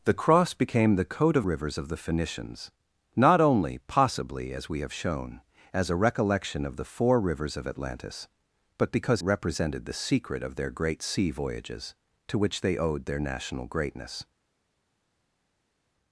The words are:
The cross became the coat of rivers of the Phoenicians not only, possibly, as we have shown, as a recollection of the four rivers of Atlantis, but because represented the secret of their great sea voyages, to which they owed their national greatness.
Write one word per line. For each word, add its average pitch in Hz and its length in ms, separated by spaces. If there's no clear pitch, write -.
The 107 120
cross 170 400
became 110 400
the 90 100
coat 156 320
of 107 100
rivers 76 380
of 73 120
the 82 80
Phoenicians 78 760
not 165 280
only, 95 360
possibly, 65 680
as 67 160
we 76 100
have 71 140
shown, 64 480
as 90 160
a 85 60
recollection 101 680
of 69 140
the - 80
four 123 340
rivers 76 380
of 65 100
Atlantis, 64 640
but 110 120
because 117 340
represented 80 640
the 71 60
secret - 500
of 65 120
their 69 140
great 80 320
sea 92 300
voyages, 62 680
to - 100
which 101 220
they 92 160
owed 76 300
their 71 140
national 65 480
greatness. 67 580